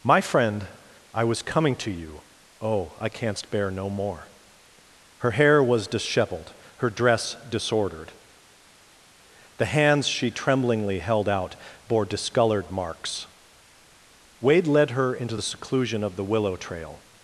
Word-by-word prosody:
"My - - +7
friend, 105 - +1 0.5
I 115 - 0
was 115 0 0
coming 155 0 +1
to 110 - -5
you... 80 -4 -12 0.4
Oh, 105 -6 -3
I - - -2
canst - - -6
bear 100 -2 -1
no 95 +1 -6
more!" 100 -3 -6 0.9
Her 120 - 0
hair 145 +2 +7
was 120 -6 +2
disheveled, - - -2 0.2
her 125 - 0
dress 120 +1 +2
disordered, 100 -8 -2 1.4
the - - +1
hands 145 -1 +4
she 145 -5 0
tremblingly 120 -9 0
held 105 +2 0
out 95 -2 -2 0.3
bore 110 -3 +2
discolored 105 -1 0
marks. 90 -3 -6 1.1
Wade 150 +8 +5
led 150 -2 +5
her 130 0 0
into 115 -2 -6
the 105 - -6
seclusion 115 0 -2
of 100 -3 -4
the 100 - -5
willow 100 -2 0
trail. 85 -3 -11
110 Hz, 135 wpm, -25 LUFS, 100-125 Hz, 1.4 s, My